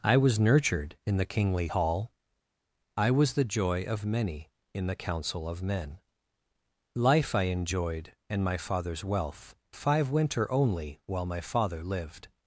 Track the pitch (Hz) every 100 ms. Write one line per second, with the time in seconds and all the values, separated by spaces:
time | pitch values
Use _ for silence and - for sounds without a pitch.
0 | 107 131 135 107 110 147 - 82 76 -
1 | - 98 92 - 98 90 85 95 82 85
2 | 113 _ _ _ _ _ _ _ _ -
3 | 107 131 147 - 123 110 92 90 98 107
4 | 104 113 104 76 - _ _ 98 92 90
5 | - 82 76 87 80 85 95 98 73 80
6 | _ _ _ _ _ _ _ _ _ 120
7 | 120 156 143 107 92 90 87 90 85 82
8 | 85 _ _ 101 95 90 - 95 87 80
9 | 98 98 76 - - - _ - 143 151
10 | 135 151 151 - 110 135 135 87 76 76
11 | - 92 90 87 - 120 104 80 87 95
12 | 78 - - _